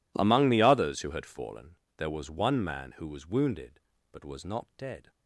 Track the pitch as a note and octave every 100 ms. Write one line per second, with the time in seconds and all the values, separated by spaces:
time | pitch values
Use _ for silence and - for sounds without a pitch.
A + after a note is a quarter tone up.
0 | _ - G2+ A#2+ C#3 A2+ A2+ C3+ D#2 C#2
1 | D2 D2 - - A1+ G#1 C2+ - _ _
2 | D#2 D#2 D2+ D#2+ A2 C3+ F2+ C#2 C2+ -
3 | D#2+ D2 D#2+ A#2 C#3+ E2+ B1+ _ _ _
4 | _ - D2 C#2 E2+ A2 - - C3+ E2
5 | _ _